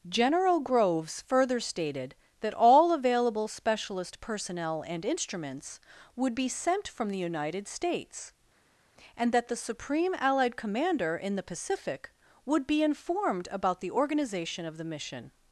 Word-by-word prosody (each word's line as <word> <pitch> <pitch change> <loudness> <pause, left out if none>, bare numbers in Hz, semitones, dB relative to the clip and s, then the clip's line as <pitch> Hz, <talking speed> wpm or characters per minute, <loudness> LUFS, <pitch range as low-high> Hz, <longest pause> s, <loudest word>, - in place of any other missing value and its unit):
General 335 - +4
Groves 195 - +2
further 260 -1 +3
stated 145 - -5 0.2
that 215 -2 -3
all 275 +9 +9
available 240 -7 +2
specialist 210 -5 -3
personnel 175 -8 -5
and 170 0 -6
instruments 155 - -5 0.4
would 260 -1 -1
be 260 +1 -1
sent 350 +11 -1
from 235 -4 -5
the 195 - -4
United 170 +2 -4
States, 350 -1 -5 0.8
and 235 0 +1
that 240 -1 +3
the 240 - -3
Supreme 285 +10 -2
Allied 265 -3 +3
Commander 230 - 0
in 195 +3 -4
the 185 - -6
Pacific 375 - -6 0.3
would 290 +1 +1
be 305 0 +3
informed 310 - -1
about 190 -2 0
the 185 -1 -7
organization 240 - -1
of 160 -1 -9
the 165 0 -8
mission. 150 -3 -9
230 Hz, 140 wpm, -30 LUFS, 180-275 Hz, 0.8 s, all